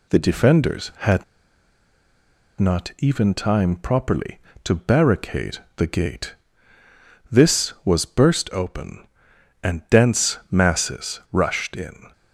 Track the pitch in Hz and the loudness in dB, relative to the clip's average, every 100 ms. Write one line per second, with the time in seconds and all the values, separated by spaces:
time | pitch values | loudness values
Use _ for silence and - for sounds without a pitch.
0 | _ 85 90 - 120 165 78 - - - | _ 0 0 2 2 4 0 -6 -12 -4
1 | - 92 - _ _ _ _ _ _ _ | 0 0 -2 _ _ _ _ _ _ _
2 | _ _ _ _ _ - 95 87 - - | _ _ _ _ _ -2 0 0 -6 -4
3 | 139 135 101 92 110 107 92 87 - 127 | -2 0 0 0 0 0 0 -2 -2 -4
4 | - 78 - - _ - - 85 - 127 | -2 -4 -4 -14 _ -16 -4 -4 2 2
5 | 156 95 - - 50 - _ - 82 - | 4 0 -4 -8 -8 -12 _ -6 -4 -2
6 | 87 - - - _ _ _ _ _ _ | -4 -6 -14 -16 _ _ _ _ _ _
7 | _ _ _ 117 160 - - - - 85 | _ _ _ 4 4 2 -6 -6 0 0
8 | - - 147 165 - 98 90 - 50 - | 0 2 2 2 -6 -8 -8 -10 -14 -18
9 | - _ _ _ _ _ - 85 _ 113 | -20 _ _ _ _ _ -6 -6 _ 4
10 | 120 110 - - _ 92 90 82 - 67 | 6 0 -4 -6 _ 2 2 0 -6 -8
11 | - - _ 92 78 - - - 82 - | -12 -14 _ -2 -2 -4 -10 -12 -14 -16
12 | - _ _ | -20 _ _